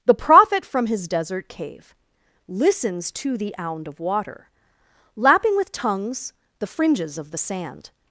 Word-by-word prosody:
THE 245 - +7
prophet 385 - +7
from 250 -4 -2
his 215 -6 -3
desert 175 +2 -5
cave - - -14 0.5
Listens 200 - 0
to 270 -3 -5
the 210 -2 -7
«ound 160 -3 -8
of 150 +1 -15
water 195 +5 -5 0.7
Lapping 315 - +4
with 395 -2 -2
tongues 215 +3 -5 0.3
the - - -6
fringes 290 - -1
of 155 -2 -11
the 165 - -6
sand. 180 -1 -5
210 Hz, 150 wpm, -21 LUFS, 170-275 Hz, 0.7 s, THE